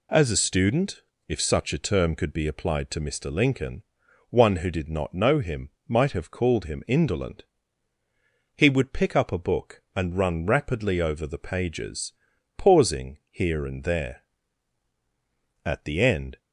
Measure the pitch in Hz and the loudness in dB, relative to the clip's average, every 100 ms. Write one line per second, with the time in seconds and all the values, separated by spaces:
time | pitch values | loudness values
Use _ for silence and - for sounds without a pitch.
0 | _ 156 135 95 - 95 95 143 196 - | _ 2 4 2 0 2 2 2 -4 -8
1 | _ _ - 78 - 87 - 76 - 101 | _ _ -10 -6 0 0 -2 -8 0 2
2 | 85 80 82 80 76 - 87 73 73 82 | 2 0 -4 -4 -6 -4 -4 -4 -4 -8
3 | 73 - - 76 131 - 67 64 _ _ | -8 -8 -6 -2 -2 -2 -8 -10 _ _
4 | _ _ _ 117 110 90 90 80 73 78 | _ _ _ 6 6 4 -2 -4 -4 -4
5 | 71 85 117 156 90 71 65 _ - 117 | -4 0 2 2 -2 -8 -10 _ 0 2
6 | 139 90 - - 123 117 76 71 - 139 | 2 -2 -8 0 2 2 -2 -10 0 2
7 | 151 78 64 - _ _ _ _ _ _ | 2 0 -6 -12 _ _ _ _ _ _
8 | _ _ _ _ _ - 147 131 131 - | _ _ _ _ _ 4 4 4 0 -2
9 | 190 151 117 92 98 78 - - _ 95 | 0 0 0 -4 -2 -2 -4 -20 _ -4
10 | 90 90 92 82 85 135 - 120 104 90 | -2 0 0 0 0 0 -2 -4 -2 0
11 | 80 76 76 80 - 92 90 - 52 - | -2 -2 -6 -8 -6 -4 -4 -6 -10 -10
12 | - _ _ _ _ - 202 175 107 71 | -12 _ _ _ _ 2 6 6 6 -2
13 | 65 69 _ - 90 78 69 67 71 85 | -8 -14 _ -4 -2 -2 -4 -6 -2 -2
14 | 64 - _ _ _ _ _ _ _ _ | -4 -10 _ _ _ _ _ _ _ _
15 | _ _ _ _ _ _ 90 73 - 78 | _ _ _ _ _ _ -6 -6 -4 0
16 | 127 85 65 62 _ | 0 0 -6 -14 _